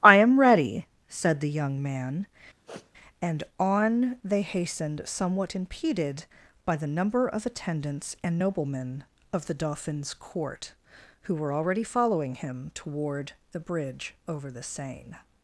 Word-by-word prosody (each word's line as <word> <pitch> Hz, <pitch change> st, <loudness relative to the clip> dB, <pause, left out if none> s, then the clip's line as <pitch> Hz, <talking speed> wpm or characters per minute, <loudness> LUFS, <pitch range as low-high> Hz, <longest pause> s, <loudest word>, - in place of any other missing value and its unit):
"I 205 Hz, -1 st, +16 dB
am 235 Hz, +6 st, +9 dB
ready," 250 Hz, -4 st, +7 dB, 0.2 s
said 160 Hz, -5 st, +1 dB
the 150 Hz, -1 st, 0 dB
young 140 Hz, -2 st, -2 dB
man; 140 Hz, +6 st, -4 dB, 0.9 s
and 165 Hz, -3 st, -2 dB, 0.2 s
on 220 Hz, +6 st, +3 dB
they 200 Hz, +1 st, +2 dB
hastened, 160 Hz, -5 st, -3 dB
somewhat 185 Hz, 0 st, -1 dB
impeded 185 Hz, -, -2 dB, 0.4 s
by 175 Hz, -, +2 dB
the 155 Hz, 0 st, -4 dB
number 205 Hz, +12 st, +2 dB
of 215 Hz, +3 st, -4 dB
attendants 150 Hz, -10 st, -4 dB
and 170 Hz, -2 st, 0 dB
noblemen 140 Hz, -8 st, -2 dB, 0.3 s
of 185 Hz, -6 st, -2 dB
the 170 Hz, -, -3 dB
dauphin's 150 Hz, -2 st, -4 dB
court, -, -, -7 dB, 0.5 s
who 185 Hz, -, -1 dB
were 150 Hz, -2 st, -2 dB
already 185 Hz, +9 st, +1 dB
following 210 Hz, -, +1 dB
him 130 Hz, -2 st, -9 dB
toward 145 Hz, -2 st, -5 dB, 0.2 s
the 175 Hz, -, -6 dB
bridge 160 Hz, -6 st, -5 dB
over 145 Hz, -4 st, -6 dB
the 120 Hz, -2 st, -12 dB
Seine. 135 Hz, -2 st, -9 dB
160 Hz, 135 wpm, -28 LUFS, 145-195 Hz, 0.9 s, I